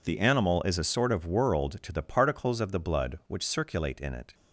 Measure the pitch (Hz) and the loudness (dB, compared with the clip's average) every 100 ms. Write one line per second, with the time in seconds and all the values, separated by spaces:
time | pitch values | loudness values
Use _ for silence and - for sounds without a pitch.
0 | - - 113 139 92 87 95 87 78 - | -4 2 4 4 4 2 2 0 -2 0
1 | 123 101 85 98 131 80 71 - - 78 | 0 0 0 2 2 2 0 -4 -6 -6
2 | - - 135 143 127 117 104 95 85 76 | -2 2 2 2 -2 -2 -2 -2 0 0
3 | 65 - _ 104 - - 156 87 76 - | 0 -6 _ -6 -4 -4 -2 -2 -2 -4
4 | 71 62 - - _ | -6 -6 -10 -20 _